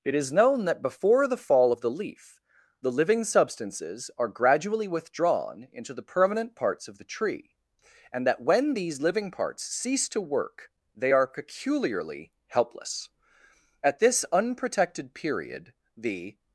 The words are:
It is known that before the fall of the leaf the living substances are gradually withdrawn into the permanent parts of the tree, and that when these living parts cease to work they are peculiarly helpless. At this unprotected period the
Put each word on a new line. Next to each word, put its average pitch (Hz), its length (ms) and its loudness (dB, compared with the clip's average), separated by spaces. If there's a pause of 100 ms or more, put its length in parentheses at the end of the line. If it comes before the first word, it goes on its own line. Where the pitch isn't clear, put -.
It 139 120 -2
is 139 180 -2
known 233 320 4
that 160 160 -2
before 214 460 2
the 247 100 -2
fall 127 340 4
of 120 120 0
the 117 100 -2
leaf - 500 -12 (400)
the 127 100 0
living 180 340 2
substances 110 920 0
are 120 120 -2
gradually 156 580 2
withdrawn 131 880 -4
into 123 200 -14
the 120 100 -12
permanent 208 520 0
parts 104 320 -4
of 104 100 -18
the - 80 -20
tree, - 520 -6 (560)
and 127 120 -4
that 123 160 2
when 240 340 2
these 170 280 -4
living 185 300 0
parts - 320 -6
cease - 460 -4
to 220 100 -4
work 143 500 -4 (240)
they 127 200 0
are 131 140 4
peculiarly 113 1040 -6 (160)
helpless. - 600 -2 (760)
At 143 160 2
this 240 320 4
unprotected 202 840 -2
period 82 580 -6 (240)
the 104 400 -6 (180)